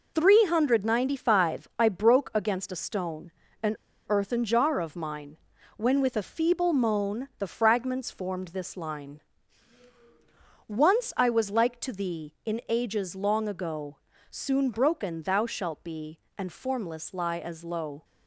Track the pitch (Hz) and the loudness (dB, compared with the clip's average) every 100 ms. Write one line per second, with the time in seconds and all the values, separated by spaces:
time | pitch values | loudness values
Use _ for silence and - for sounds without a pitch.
0 | _ - 339 415 370 330 294 226 214 233 | _ 2 6 6 6 2 4 2 2 0
1 | 262 277 - 202 170 139 - - 226 180 | 0 -2 2 4 2 0 -10 0 2 4
2 | 220 254 - 214 190 190 - 175 - 202 | 6 6 4 -2 0 -4 -4 -8 -6 -4
3 | 175 156 165 _ _ _ 214 214 _ _ | -4 -6 -12 _ _ _ -2 -2 _ _
4 | - 202 196 240 214 233 294 254 165 175 | 0 0 2 -2 2 2 4 0 -2 -4
5 | 156 151 143 156 _ _ - - 226 277 | -6 -6 -10 -18 _ _ -20 -4 0 2
6 | 269 220 - - 320 349 349 294 233 208 | 2 0 -6 -2 0 2 2 2 2 0
7 | 202 214 269 _ 190 - 220 240 254 254 | -2 -4 -8 _ -8 2 4 4 0 -4
8 | - - 185 185 185 185 175 185 160 151 | -6 -8 -6 -4 -6 -8 -8 -8 -8 -8
9 | 139 151 _ _ _ _ _ _ - _ | -10 -16 _ _ _ _ _ _ -20 _
10 | _ _ _ _ - _ - 208 311 403 | _ _ _ _ -20 _ -8 2 4 4
11 | - - 247 226 196 208 240 - - 190 | 0 0 2 2 2 2 0 0 -10 -4
12 | 190 170 151 _ - 220 - 233 240 214 | -4 -4 -8 _ -6 -6 -2 -2 0 -4
13 | 185 190 196 214 214 175 175 156 147 143 | -4 -4 0 0 -2 -4 -6 -4 -8 -12
14 | _ _ _ - - 269 269 220 277 339 | _ _ _ -12 -2 0 0 2 0 0
15 | 180 165 160 196 226 - 180 156 170 160 | -4 -4 0 0 0 -4 -6 -6 -8 -8
16 | 156 160 _ - 185 - 262 254 180 160 | -8 -12 _ -8 -8 -6 -6 -4 -4 -8
17 | - 180 170 170 170 160 170 170 156 147 | -10 -4 -4 -4 -6 -10 -6 -4 -4 -8
18 | _ _ | _ _